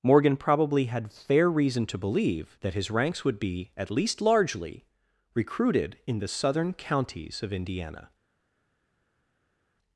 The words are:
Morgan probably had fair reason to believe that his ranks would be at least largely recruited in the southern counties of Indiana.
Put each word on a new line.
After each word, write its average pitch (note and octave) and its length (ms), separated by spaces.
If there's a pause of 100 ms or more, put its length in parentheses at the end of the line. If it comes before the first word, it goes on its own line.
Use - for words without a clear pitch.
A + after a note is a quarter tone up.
Morgan C#3 320
probably C#3+ 500
had A#2 260
fair E3 380
reason C#3 380
to - 100
believe G2+ 640
that F#2+ 120
his G2 160
ranks B2 340
would B2+ 160
be F2+ 380
at F#2+ 140
least D#3+ 280
largely F#3+ 640 (500)
recruited A#2 720
in A2+ 120
the G2 80
southern E3 460
counties B2 720
of G2 80
Indiana. F2+ 580 (1900)